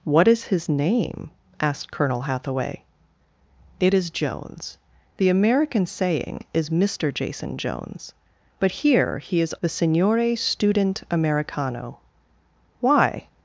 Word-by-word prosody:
"What 160 +5 +5
is 230 0 +5
his 175 -4 -1
name?" 160 +8 -1 0.3
asked 150 -2 -2
Colonel 130 -4 -1
Hathaway. 130 -1 -4 1.0
"It 185 +1 +4
is 185 -3 +2
Jones. - - -6 0.4
The 190 -1 +4
American 220 +3 +3
saying 175 -3 -3
is 160 -1 0
Mister 170 -3 +1
Jason - - -5
Jones, 60 - -7 0.4
but 190 -1 0
here 275 - +3
he 170 +3 -1
is 165 -1 -2
the 170 - 0
Signore 205 +10 +2
Student 205 -3 +1
Americano." 150 -6 -2 0.8
"Why?" - - +3
170 Hz, 115 wpm, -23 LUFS, 150-200 Hz, 1.0 s, What